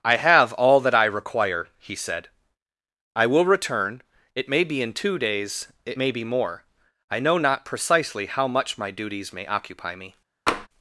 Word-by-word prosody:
"I 120 Hz, +1 st, +5 dB
have 160 Hz, -6 st, +7 dB
all 130 Hz, +2 st, +6 dB
that 130 Hz, -1 st, +2 dB
I 110 Hz, -, +7 dB
require," 105 Hz, -1 st, -2 dB
he -, -, -11 dB
said. -, -, -6 dB, 0.9 s
"I 115 Hz, 0 st, +4 dB
will 155 Hz, +8 st, +4 dB
return 130 Hz, -, 0 dB, 0.3 s
it 130 Hz, +1 st, -5 dB
may 150 Hz, +5 st, +4 dB
be 150 Hz, -6 st, -4 dB
in 115 Hz, -2 st, -4 dB
two 195 Hz, -3 st, -2 dB
days, 100 Hz, -1 st, -3 dB, 0.2 s
it -, -, -8 dB
may 130 Hz, 0 st, 0 dB
be 120 Hz, -2 st, -6 dB
more 115 Hz, -7 st, -4 dB, 0.5 s
I 110 Hz, -, -2 dB
know 160 Hz, +6 st, +3 dB
not 140 Hz, -4 st, +1 dB
precisely 150 Hz, -, 0 dB
how 135 Hz, +4 st, -1 dB
much 130 Hz, +2 st, -2 dB
my 100 Hz, -1 st, -6 dB
duties 100 Hz, -1 st, -9 dB
may -, -, -10 dB
occupy 85 Hz, +1 st, -6 dB
me." 95 Hz, 0 st, -17 dB
125 Hz, 180 wpm, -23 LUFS, 105-140 Hz, 0.9 s, have